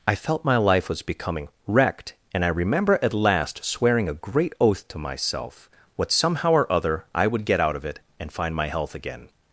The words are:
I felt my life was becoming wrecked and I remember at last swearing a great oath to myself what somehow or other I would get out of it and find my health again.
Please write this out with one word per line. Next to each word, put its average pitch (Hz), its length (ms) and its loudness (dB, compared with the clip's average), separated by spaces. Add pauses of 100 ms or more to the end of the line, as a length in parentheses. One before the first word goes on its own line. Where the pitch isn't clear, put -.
I 107 80 2
felt - 280 -4
my 131 140 2
life 95 320 4
was - 140 -6
becoming 82 460 -6 (180)
wrecked - 480 2 (180)
and 87 120 0
I 85 140 0
remember 180 440 2
at 113 100 0
last 101 520 0
swearing 120 440 2
a 76 40 -4
great 139 480 -2
oath 107 280 4
to 85 100 -10
myself 67 720 -8 (280)
what - 160 -2
somehow 165 400 2
or 147 180 4
other 85 320 0 (100)
I 90 140 2
would 110 180 -2
get 101 140 2
out 78 160 2
of 71 100 -8
it 73 140 -8 (180)
and 82 140 -8
find 82 240 -4
my 76 140 -2
health 76 260 -6
again. 64 320 -12 (260)